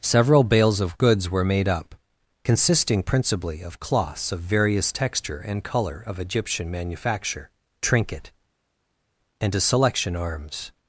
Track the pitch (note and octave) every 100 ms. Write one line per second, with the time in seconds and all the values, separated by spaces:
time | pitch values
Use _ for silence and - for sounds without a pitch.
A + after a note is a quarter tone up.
0 | - - A#2+ D3 A2+ A2 A2 G2 F#2 -
1 | B2 G#2 F2+ F#2 F#2 G2 F#2+ E2+ - -
2 | _ _ _ _ - A#2 - E3+ - G#2
3 | - C3 - F#2+ E2+ D#2+ F2 - - B2
4 | F2+ - - F2+ F2 G#2 G#2+ G2+ - -
5 | C3 - - D2 - G2+ - B2+ F#2+ C#2+
6 | - F#2 F#2 A#2 G#2 - E2+ F2 F2 E2
7 | A#2+ G#2+ - - - _ _ _ - B2
8 | G2+ D2 - _ _ _ _ _ _ _
9 | _ _ _ _ G#2+ G2 - B2 C3+ -
10 | G2+ F2 E2+ D#2 D2 - - _